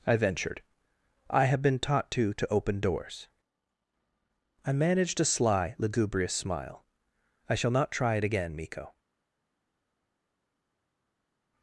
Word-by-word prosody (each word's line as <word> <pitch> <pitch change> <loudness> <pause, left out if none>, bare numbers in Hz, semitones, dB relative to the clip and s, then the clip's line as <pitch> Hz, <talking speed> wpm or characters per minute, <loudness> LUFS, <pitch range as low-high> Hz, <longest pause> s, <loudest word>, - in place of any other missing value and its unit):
I 120 -2 +4
ventured, 95 -7 -2 0.7
"I 135 - +5
have 135 0 +2
been 140 -2 +3
taught 140 +2 0
to 110 -5 +1
to - - -3
open 105 -1 0
doors." 100 -2 -4 1.4
I 135 - 0
managed 170 +5 +2
a 165 - +3
sly, 110 -5 +2
lugubrious 105 -5 -1
smile. - - -5 0.6
"I - - +1
shall 120 - +1
not 130 +4 +1
try 120 -4 0
it 105 - -1
again, 95 -7 -2
Miko." 80 0 -11
115 Hz, 120 wpm, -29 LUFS, 100-135 Hz, 1.4 s, I